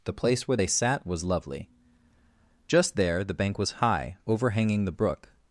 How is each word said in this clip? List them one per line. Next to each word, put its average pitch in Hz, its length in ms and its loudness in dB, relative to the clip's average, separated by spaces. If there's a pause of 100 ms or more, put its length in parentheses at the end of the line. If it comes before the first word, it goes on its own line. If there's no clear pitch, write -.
The 101 80 -4
place 127 340 0
where 131 100 0
they 98 120 2
sat 123 380 -2
was 87 200 -4
lovely. 82 440 -4 (960)
Just 175 300 2
there 90 280 2
the 98 100 -4
bank 101 240 0
was 98 140 -2
high, 92 540 0
overhanging 110 580 0
the 92 80 -2
brook. 87 380 -2 (200)